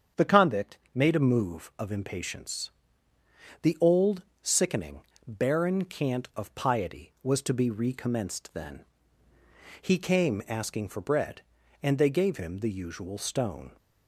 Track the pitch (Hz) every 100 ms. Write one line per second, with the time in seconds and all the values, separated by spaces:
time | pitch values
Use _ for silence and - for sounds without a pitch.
0 | _ - 165 202 180 101 - - _ 123
1 | 147 160 131 120 95 80 - - 104 104
2 | 95 95 - - 71 - - _ _ _
3 | _ _ _ _ - - 156 - 170 180
4 | 202 185 _ _ - - 180 117 76 71
5 | _ _ - 110 123 160 175 190 185 -
6 | 143 127 - - 101 - 135 120 85 73
7 | - _ 131 135 - 123 123 107 120 131
8 | 120 120 95 - - - 73 67 _ _
9 | _ _ _ _ _ - - - - 180
10 | 180 185 170 101 - 110 107 113 101 107
11 | 92 147 101 - _ _ _ _ 143 139
12 | 143 139 196 151 85 92 113 95 87 -
13 | 90 101 - - 113 69 - _ _ _